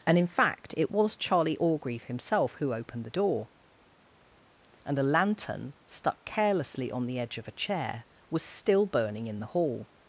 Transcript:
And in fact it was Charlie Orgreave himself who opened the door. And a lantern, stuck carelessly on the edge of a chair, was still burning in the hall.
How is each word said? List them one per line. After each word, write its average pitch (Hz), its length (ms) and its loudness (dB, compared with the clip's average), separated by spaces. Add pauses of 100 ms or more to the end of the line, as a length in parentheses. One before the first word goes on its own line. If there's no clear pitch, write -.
And 170 120 6
in 175 100 6
fact - 480 0
it - 160 0
was 214 240 2
Charlie 160 420 2
Orgreave 151 480 0
himself 131 540 0
who 139 140 0
opened 117 300 -6
the 117 80 -10
door. 175 360 0 (1400)
And 139 120 -2
a 139 60 2
lantern, 143 720 0 (120)
stuck - 400 -4
carelessly 190 680 0
on 123 140 -2
the 123 140 -4
edge 120 180 -6
of 110 100 -12
a 107 40 -12
chair, 117 540 -6 (260)
was 160 100 0
still - 440 2
burning 113 420 -2
in 104 140 -6
the 110 80 -6
hall. 131 400 0 (200)